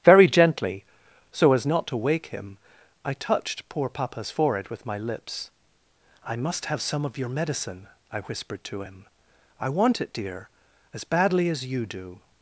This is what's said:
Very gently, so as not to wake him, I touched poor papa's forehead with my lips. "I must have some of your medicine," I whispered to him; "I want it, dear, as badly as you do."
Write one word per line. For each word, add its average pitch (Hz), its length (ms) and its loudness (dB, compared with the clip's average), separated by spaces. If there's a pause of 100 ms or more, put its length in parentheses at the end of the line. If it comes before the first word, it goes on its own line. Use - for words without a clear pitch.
Very 190 240 10
gently, 139 560 2 (480)
so 143 220 6
as 123 120 2
not 160 220 0
to 131 100 -6
wake 147 300 -2
him, 101 300 -12 (480)
I 139 80 -4
touched - 560 -4
poor 139 200 -4
papa's - 420 -8
forehead 117 400 -2
with - 160 -12
my 104 120 -6
lips. - 540 -8 (760)
"I 117 100 -4
must 139 300 -4
have 147 160 -4
some 147 240 -4
of 135 120 -8
your 123 120 -4
medicine," 127 580 -6 (240)
I 110 100 -6
whispered - 440 -10
to 98 180 -8
him; 95 240 -16 (540)
"I 127 100 -4
want 220 300 2
it, - 140 -6
dear, 95 360 -8 (440)
as 117 100 -12
badly 175 460 2
as 135 160 -6
you 127 200 -4
do." 92 340 -12 (220)